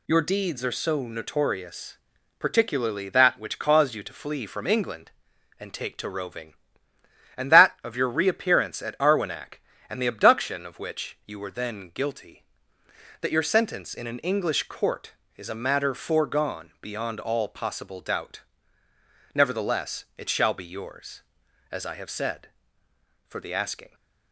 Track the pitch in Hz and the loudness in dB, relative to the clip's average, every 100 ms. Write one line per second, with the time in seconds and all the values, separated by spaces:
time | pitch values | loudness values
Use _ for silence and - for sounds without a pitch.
0 | - 160 156 202 190 123 123 - - 151 | 2 2 2 0 0 -2 -4 -2 -2 -2
1 | 120 113 107 147 139 95 90 - - - | -2 -6 -4 0 0 -2 -6 -14 -16 -18
2 | _ _ _ _ 147 - 226 135 117 101 | _ _ _ _ 0 2 2 0 0 -2
3 | 98 127 127 - 107 - - 156 143 113 | 0 6 6 4 -10 -4 4 4 4 -2
4 | - - 147 151 107 104 117 233 123 82 | -12 -10 -6 -6 -6 -6 0 0 0 -8
5 | 82 _ _ _ _ _ 104 - 113 - | -14 _ _ _ _ _ -14 -8 -8 -6
6 | 107 95 92 85 80 _ _ _ _ _ | -8 -6 -8 -10 -16 _ _ _ _ _
7 | _ _ - - 135 165 185 - 123 113 | _ _ -18 -8 8 10 10 4 -8 0
8 | 131 127 190 - 185 170 98 - 110 - | 0 4 2 0 2 2 2 -6 -10 2
9 | 143 151 98 80 69 - _ _ - 120 | 4 6 2 -4 -10 -18 _ _ -12 -2
10 | 123 110 214 254 - 90 87 - 92 - | -2 6 6 6 0 -6 -8 -8 -8 -6
11 | - - - 104 98 104 123 104 90 104 | -12 -14 -10 -8 -6 -4 -4 -6 -10 -4
12 | 139 131 90 78 _ _ _ _ _ - | -4 -4 -18 -20 _ _ _ _ _ -20
13 | - - 156 160 156 220 226 104 87 - | -20 -6 0 0 4 2 2 -6 -10 -8
14 | 120 120 180 202 175 143 - - 190 - | -6 -4 -2 0 0 -2 -4 0 0 0
15 | - _ _ - 104 113 127 143 139 120 | -8 _ _ -14 -8 -4 0 0 0 -4
16 | - 160 139 147 147 82 82 _ 110 104 | 0 2 2 0 -2 -4 -14 _ -10 -6
17 | 117 107 - 117 107 - 110 - 98 92 | -4 -6 -2 -2 -2 -4 -6 -6 -10 -10
18 | - 92 82 - _ _ _ _ _ _ | -4 -4 -4 -18 _ _ _ _ _ _
19 | _ _ _ - 131 110 107 110 76 - | _ _ _ 2 4 4 -2 -2 -4 -12
20 | - - 101 - 117 98 87 95 90 - | -14 -10 -6 2 2 0 -8 -10 -10 -12
21 | - - _ _ _ _ _ 95 90 82 | -18 -20 _ _ _ _ _ -8 -6 -8
22 | 95 - 135 78 - _ _ _ _ _ | -10 -4 -4 -6 -14 _ _ _ _ _
23 | _ _ _ - 87 92 101 - - _ | _ _ _ -12 -6 -4 -4 -8 -16 _
24 | _ _ _ | _ _ _